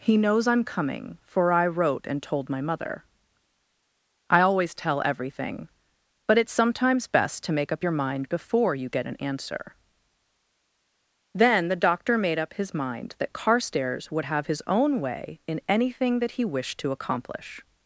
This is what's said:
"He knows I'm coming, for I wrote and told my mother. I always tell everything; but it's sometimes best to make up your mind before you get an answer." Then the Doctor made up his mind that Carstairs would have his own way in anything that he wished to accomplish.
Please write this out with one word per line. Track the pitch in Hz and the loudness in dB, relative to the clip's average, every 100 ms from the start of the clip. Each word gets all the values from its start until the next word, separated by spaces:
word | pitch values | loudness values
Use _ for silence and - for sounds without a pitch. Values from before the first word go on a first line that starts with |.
"He | - 214 | 4 4
knows | 208 214 233 | 4 4 4
I'm | 240 | 2
coming, | - - 143 - - 170 | 0 -2 -2 -4 -10 -16
for | _ 185 175 | _ 2 4
I | 175 175 | 4 2
wrote | 170 165 131 - | 2 2 0 -4
and | 143 | -6
told | - 147 135 | -2 -4 -2
my | 135 | -4
mother. | 147 165 - - _ _ _ _ _ _ _ _ _ _ _ _ _ | -2 -4 -6 -8 _ _ _ _ _ _ _ _ _ _ _ _ _
I | 175 | 4
always | 185 196 175 | 6 4 0
tell | - 170 143 | -2 -2 0
everything; | 143 143 131 - - - 165 _ _ _ _ _ | 0 -2 -6 -6 -6 -8 -12 _ _ _ _ _
but | - 220 | 2 2
it's | 226 | 4
sometimes | - 233 233 254 262 | 2 2 2 2 2
best | - 139 101 - | 2 0 0 -4
to | - | -2
make | 151 147 | -2 0
up | 160 | -2
your | 175 | -2
mind | 156 135 135 131 | 0 -2 -4 -4
before | 170 - 233 214 139 | -6 0 2 2 0
you | 127 | -2
get | 131 135 | -4 -4
an | - | -6
answer." | 139 135 - - - _ _ _ _ _ _ _ _ _ _ _ _ _ _ _ _ | -6 -6 -6 -10 -10 _ _ _ _ _ _ _ _ _ _ _ _ _ _ _ _
Then | 180 247 208 170 | 4 4 4 2
the | 185 | 2
Doctor | 180 175 - 233 | 2 2 0 2
made | 185 160 | 2 0
up | 156 | -4
his | - 196 | -4 -4
mind | 160 131 117 - - | -4 -4 -6 -10 -6
that | - | -6
Carstairs | - - 233 - 147 131 127 - | -2 2 2 2 -2 -2 -4 -4
would | 156 | -6
have | 135 151 | -2 -2
his | 151 151 - | -2 -4 0
own | 202 294 247 | 2 2 0
way | 135 - - 160 - | -2 -6 -10 -12 -8
in | 160 - | -6 0
anything | 208 254 - 254 240 | 0 0 0 -2 0
that | 240 | -2
he | - | -2
wished | 226 139 - - | -2 -2 -4 -6
to | 143 | -4
accomplish. | 135 - 123 - - - - _ _ | -4 -4 -4 -4 -12 -12 -18 _ _